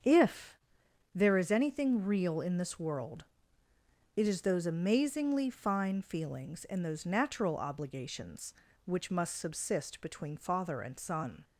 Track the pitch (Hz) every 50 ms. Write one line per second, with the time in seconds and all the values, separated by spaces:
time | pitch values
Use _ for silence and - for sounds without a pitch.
0 | - 262 302 349 269 170 - - - - - _ _ _ _ _ _ _ _ _
1 | _ _ _ 180 202 208 196 190 180 156 208 226 277 294 277 - 285 269 247 220
2 | 185 196 208 196 180 175 160 160 139 180 180 175 180 - - - 165 160 147 135
3 | 120 113 117 - - _ _ _ _ _ _ _ _ _ _ _ _ _ _ _
4 | _ _ _ 208 220 208 196 175 - 196 185 180 165 175 160 170 175 196 220 262
5 | 294 285 - 302 294 285 277 277 269 262 - - - 208 196 196 190 190 190 196
6 | 190 - - 165 160 143 135 131 131 - 151 - - - 190 185 175 160 156 151
7 | - 175 185 220 277 294 - - 220 175 156 - 120 143 139 147 147 135 139 135
8 | 123 - - - - 87 - - - - - - _ _ _ _ _ - 180 180
9 | - - 185 175 175 - - - - 165 156 - - - 214 151 - - - -
10 | - 160 - - 165 147 151 - - - 180 185 185 170 147 120 98 123 131 -
11 | - - 175 156 160 120 - 151 - _ _